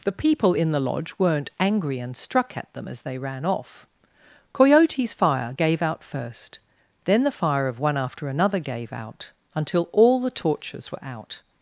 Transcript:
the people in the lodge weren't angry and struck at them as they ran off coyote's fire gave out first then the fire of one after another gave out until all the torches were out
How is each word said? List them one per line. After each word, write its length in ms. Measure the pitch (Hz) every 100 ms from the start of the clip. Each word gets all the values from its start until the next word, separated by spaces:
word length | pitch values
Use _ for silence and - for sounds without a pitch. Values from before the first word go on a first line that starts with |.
the 80 | -
people 420 | 190 311 302 190
in 180 | 175 160
the 80 | 147
lodge 340 | 131 131 165 -
weren't 320 | 180 151 139 -
angry 400 | 190 214 151 131
and 160 | 123
struck 420 | 123 - 254 247 -
at 160 | -
them 160 | 127 131
as 140 | 127
they 160 | 139 131
ran 280 | 135 131
off 400 | 160 190 - - _ _ _ _ _ _ _
coyote's 600 | - 269 294 330 - 240
fire 400 | - 170 131 120
gave 300 | 131 160 160
out 220 | 160 -
first 560 | - 139 120 - - - _ _ _ _ -
then 180 | 214
the 80 | 277
fire 360 | - 165 139 135
of 120 | 117
one 180 | 147 147
after 300 | 131 - 143
another 320 | 139 196 196
gave 320 | 139 117 117
out 400 | 120 110 - - _ _ -
until 340 | - 175 170
all 280 | - 233 254
the 100 | 247
torches 600 | - 165 147 - - -
were 100 | -
out 400 | 135 117 - - _ _